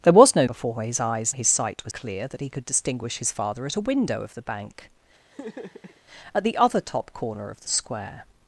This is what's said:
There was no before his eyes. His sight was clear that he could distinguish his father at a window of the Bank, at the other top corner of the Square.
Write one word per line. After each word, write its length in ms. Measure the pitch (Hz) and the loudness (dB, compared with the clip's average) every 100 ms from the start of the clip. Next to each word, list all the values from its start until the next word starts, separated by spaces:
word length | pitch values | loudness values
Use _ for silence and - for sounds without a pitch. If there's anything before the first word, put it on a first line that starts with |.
There 100 | 170 | 8
was 220 | 180 277 | 10 10
no 120 | 170 127 | 8 2
before 340 | 120 123 117 | 0 -6 -4
his 200 | 113 120 | -6 -2
eyes. 340 | 117 113 113 | -2 0 -4
His 180 | 127 113 | -2 0
sight 380 | - 113 - | 2 0 -4
was 100 | - | -12
clear 400 | - 117 95 127 | -10 -8 -6 -8
that 140 | - | -8
he 80 | 139 | -8
could 160 | 143 | -8
distinguish 520 | 123 - - 127 117 - | -4 -4 -2 -4 -6 -6
his 140 | 117 | -6
father 340 | - 104 110 | -4 -4 -4
at 100 | 139 | -6
a 60 | 214 | -4
window 400 | 220 277 165 107 | 0 0 0 -2
of 140 | 107 | -6
the 80 | - | -12
Bank, 480 | - 104 101 - - _ _ _ _ - 262 254 220 - - - _ - - | -10 -8 -10 -16 -20 _ _ _ _ -14 -14 -6 -8 -8 -20 -20 _ -20 -4
at 100 | 208 | -2
the 120 | 208 - | 0 2
other 240 | 233 202 | 2 2
top 320 | - 120 - | -2 -8 -8
corner 380 | - 117 104 104 | -8 -8 -8 -10
of 100 | - | -12
the 80 | - | -6
Square. 560 | - - 110 98 - - _ | -6 -4 -10 -10 -14 -20 _